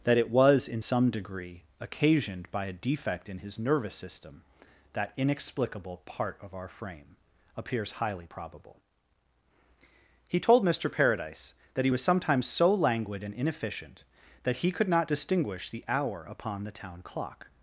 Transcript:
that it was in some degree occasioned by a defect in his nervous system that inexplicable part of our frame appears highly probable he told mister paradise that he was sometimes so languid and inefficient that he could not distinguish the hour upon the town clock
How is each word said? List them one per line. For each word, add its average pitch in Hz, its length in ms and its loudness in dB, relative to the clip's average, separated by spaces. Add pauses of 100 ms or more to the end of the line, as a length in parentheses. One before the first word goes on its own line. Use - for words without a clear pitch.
that 120 140 6
it 117 140 2
was 131 360 6
in 113 140 -4
some 123 320 4
degree 95 520 -8 (180)
occasioned 113 720 0
by 98 140 -4
a 95 60 -6
defect 101 560 -4
in 95 100 -10
his 101 200 -10
nervous 117 380 0
system - 460 -12 (500)
that 104 240 -4
inexplicable 123 880 -2
part - 360 -6
of 92 140 -14
our 92 140 -10
frame 80 480 -14 (400)
appears 113 360 -4
highly 101 320 -4
probable 85 520 -14 (1500)
he 175 100 0
told 233 240 6
mister 165 260 2
paradise 98 680 0 (200)
that 131 100 0
he 131 60 4
was 127 140 2
sometimes 160 440 2
so 180 280 4
languid 113 500 0
and 104 100 -8
inefficient 117 680 -4 (400)
that 127 140 0
he 180 120 2
could 185 180 -2
not 170 200 2
distinguish 139 640 0
the 113 180 -8
hour 117 400 -2
upon 101 360 -6
the 104 80 -6
town 90 320 -12
clock - 440 -10 (140)